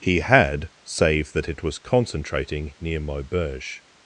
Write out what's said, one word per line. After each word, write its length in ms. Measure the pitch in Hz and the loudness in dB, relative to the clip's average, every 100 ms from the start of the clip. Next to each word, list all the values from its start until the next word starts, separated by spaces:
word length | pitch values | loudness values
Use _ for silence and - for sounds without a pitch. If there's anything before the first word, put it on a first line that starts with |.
He 200 | - 90 | 2 0
had 500 | 78 131 73 71 - _ | 6 6 6 0 -8 _
save 500 | - - 82 78 76 | -12 2 4 4 0
that 160 | 82 - | -4 -4
it 140 | 78 | -4
was 160 | 80 - | -4 -6
concentrating 960 | - 123 120 78 76 67 69 76 76 - | 0 2 2 -4 -4 -4 -2 -4 -6 -8
near 220 | 82 80 | -4 -4
Maubeuge. 800 | 73 71 67 90 78 65 - - _ _ | -4 -6 -4 -2 -2 -6 -12 -14 _ _